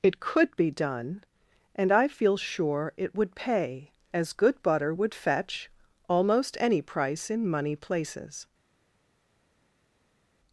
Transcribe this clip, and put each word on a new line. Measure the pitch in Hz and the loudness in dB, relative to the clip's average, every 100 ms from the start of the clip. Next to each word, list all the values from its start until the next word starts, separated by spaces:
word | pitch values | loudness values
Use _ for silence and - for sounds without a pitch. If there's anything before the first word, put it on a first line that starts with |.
It | 196 - | 2 0
could | - 320 320 | 0 2 2
be | - 165 | 2 0
done, | - 147 123 120 196 _ _ _ _ _ | 0 -4 -4 -8 -10 _ _ _ _ _
and | - 190 | -2 4
I | 202 277 | 4 4
feel | - 208 196 | 2 2 2
sure | - - 156 143 156 - | -4 -2 0 0 -4 -6
it | 185 | -6
would | 196 202 | -2 -4
pay, | - 254 220 135 131 147 _ _ | -4 -2 -2 -2 -8 -16 _ _
as | 175 165 | -4 -4
good | - 220 - | 2 2 4
butter | 185 156 151 | 0 2 0
would | 165 214 | 0 -2
fetch | - - 139 190 - - _ _ _ - | -2 0 0 -2 -10 -12 _ _ _ 0
almost | 180 196 233 269 - | 2 4 2 0 -2
any | 240 185 | 2 2
price | - 165 135 156 - | 0 -2 -2 -2 -4
in | 220 214 | -2 0
money | 151 147 151 | 0 -2 -6
places. | - 175 156 - - - - _ _ _ _ _ _ _ _ _ _ _ _ _ _ _ _ _ _ _ _ | -4 -4 -4 -10 -14 -16 -20 _ _ _ _ _ _ _ _ _ _ _ _ _ _ _ _ _ _ _ _